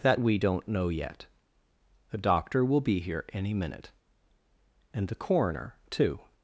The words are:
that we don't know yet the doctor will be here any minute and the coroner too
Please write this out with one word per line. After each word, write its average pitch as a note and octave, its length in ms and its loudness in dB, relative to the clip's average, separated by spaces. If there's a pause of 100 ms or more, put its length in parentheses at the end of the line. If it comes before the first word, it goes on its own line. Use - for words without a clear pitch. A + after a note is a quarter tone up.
that C3 180 4
we A2+ 220 2
don't F#2+ 300 0
know F#2 220 0
yet D#2 380 -6 (840)
the A2+ 60 -6
doctor G2 460 2
will C#3 180 2
be G#2 180 0
here E2+ 340 -6
any G2 200 -4
minute - 380 -4 (1000)
and G2 140 -2
the - 80 -6
coroner F2+ 640 -2 (100)
too E2+ 320 0 (220)